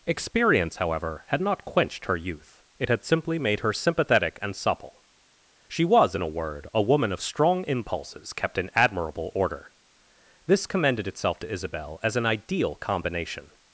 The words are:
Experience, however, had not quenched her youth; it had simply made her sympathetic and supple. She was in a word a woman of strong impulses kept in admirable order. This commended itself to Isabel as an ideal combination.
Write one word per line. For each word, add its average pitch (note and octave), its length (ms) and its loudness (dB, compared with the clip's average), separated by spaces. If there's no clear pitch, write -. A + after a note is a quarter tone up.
Experience, D#3+ 680 2
however, D#2+ 500 -2
had D3 140 0
not G3 240 -2
quenched - 400 0
her F#2 120 0
youth; E2 460 -8
it - 100 -2
had A#2+ 160 2
simply E3 320 0
made A2 240 0
her A2 120 0
sympathetic A#2+ 680 2
and G2+ 140 -6
supple. - 460 -2
She - 160 0
was E3+ 320 6
in F#2+ 60 0
a E2 60 -2
word D#2 460 -6
a A2 80 4
woman A#2 300 2
of F2+ 80 -4
strong F3+ 460 0
impulses - 680 -6
kept - 260 -4
in F#2 160 -4
admirable F2 600 2
order. E2 380 -2
This G3 200 2
commended C3 400 0
itself F#2+ 340 -2
to E2+ 120 -8
Isabel D#2+ 500 -8
as A2 140 0
an A#2 100 0
ideal A2 480 -2
combination. E2+ 760 -4